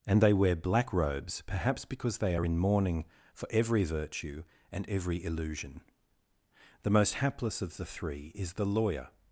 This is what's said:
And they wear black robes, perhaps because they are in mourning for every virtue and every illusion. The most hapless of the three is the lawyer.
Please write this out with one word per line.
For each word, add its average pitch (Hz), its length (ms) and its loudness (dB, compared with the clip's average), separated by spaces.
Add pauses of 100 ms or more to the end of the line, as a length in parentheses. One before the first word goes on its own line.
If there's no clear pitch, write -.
And 104 140 6
they 104 120 8
wear 95 220 4
black 90 380 0
robes, 73 520 -2
perhaps 98 400 -2
because 120 320 -4
they 92 180 0
are 87 140 0
in 85 140 2
mourning 92 480 2 (280)
for - 180 -8
every 113 340 2
virtue 78 580 -6 (280)
and 101 180 -4
every 87 340 -2
illusion. 78 580 -6 (1000)
The 104 100 0
most 104 240 4
hapless 127 460 -2
of 87 160 -6
the 92 80 -6
three 76 500 -6
is 92 180 -6
the 104 120 -2
lawyer. 98 440 0 (220)